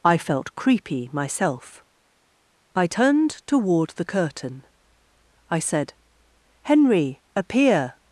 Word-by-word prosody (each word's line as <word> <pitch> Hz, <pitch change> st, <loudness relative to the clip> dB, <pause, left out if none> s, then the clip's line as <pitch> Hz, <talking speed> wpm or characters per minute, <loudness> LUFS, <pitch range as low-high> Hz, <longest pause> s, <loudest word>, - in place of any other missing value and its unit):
I 170 Hz, -1 st, +6 dB
felt 145 Hz, -4 st, -4 dB
creepy 160 Hz, -, -1 dB
myself. 145 Hz, 0 st, -4 dB, 0.9 s
I 180 Hz, -1 st, +2 dB
turned 280 Hz, -, +2 dB
toward 180 Hz, -, +1 dB
the 175 Hz, -, -7 dB
curtain. 135 Hz, -8 st, -5 dB, 0.8 s
I 170 Hz, -, 0 dB
said, 155 Hz, -2 st, -2 dB, 0.7 s
'Henry, 215 Hz, -, +3 dB
appear!'" 195 Hz, -, +2 dB
170 Hz, 95 wpm, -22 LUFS, 145-240 Hz, 0.9 s, I